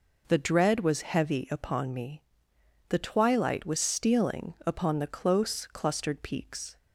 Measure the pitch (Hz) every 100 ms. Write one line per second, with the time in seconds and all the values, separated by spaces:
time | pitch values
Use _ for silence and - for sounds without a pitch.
0 | _ _ _ 170 - 165 190 226 170 151
1 | - 165 156 139 - 151 - 131 135 127
2 | 120 151 _ _ _ _ _ _ _ 175
3 | - 214 226 247 143 - 165 156 - -
4 | 220 240 175 - - - - - 170 151
5 | 147 - 180 190 214 - - - 151 -
6 | - 147 - - - - - - _